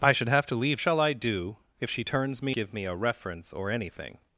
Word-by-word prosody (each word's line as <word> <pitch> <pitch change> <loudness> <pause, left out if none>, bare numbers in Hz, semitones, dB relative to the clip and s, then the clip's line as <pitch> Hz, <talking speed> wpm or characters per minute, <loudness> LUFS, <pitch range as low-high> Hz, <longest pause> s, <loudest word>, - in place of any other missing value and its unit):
I 140 0 +9
should 120 -2 +1
have 140 +2 +6
to 125 - -2
leave 135 +5 +2
shall 165 +2 +2
I 150 -1 +5
do 105 -5 -2 0.2
if 125 - -3
she 120 -1 -1
turns 135 -1 -1
me 135 -1 0
give 110 -5 -2
me 105 -3 -5
a 90 -2 -3
reference 95 -5 -3
or 95 +1 -4
anything!" 110 -6 -5
120 Hz, 245 wpm, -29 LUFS, 100-135 Hz, 0.2 s, I